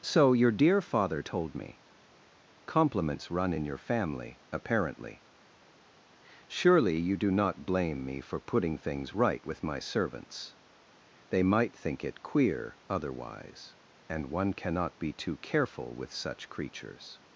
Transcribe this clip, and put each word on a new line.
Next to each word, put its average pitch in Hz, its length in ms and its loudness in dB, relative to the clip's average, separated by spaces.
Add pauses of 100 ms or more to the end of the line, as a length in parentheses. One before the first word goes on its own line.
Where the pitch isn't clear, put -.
"So 139 300 6
your 120 180 8
dear 160 300 4
father 87 400 0
told 80 380 -4
me. - 260 -10 (840)
Compliments 101 640 2
run 90 200 2
in 78 120 -2
your 69 140 -6
family, 71 600 -4 (140)
apparently. 76 720 -2 (1200)
Surely 131 520 4
you 90 180 2
do 98 160 2
not 95 340 2
blame 85 380 0
me 67 160 -6
for 73 180 -8
putting 82 400 -2
things 69 340 -6
right 98 320 0
with 76 200 -8
my 76 160 -4
servants. 65 760 -6 (760)
They 95 120 4
might 104 320 4
think 71 300 -6
it - 180 -8
queer, 71 540 0 (140)
otherwise, 62 840 -8 (320)
and 78 200 -4
one 92 260 0
cannot 87 460 -2
be 78 160 -4
too 78 240 -6
careful 73 560 -4
with 62 180 -8
such - 380 -8
creatures." - 680 -12 (160)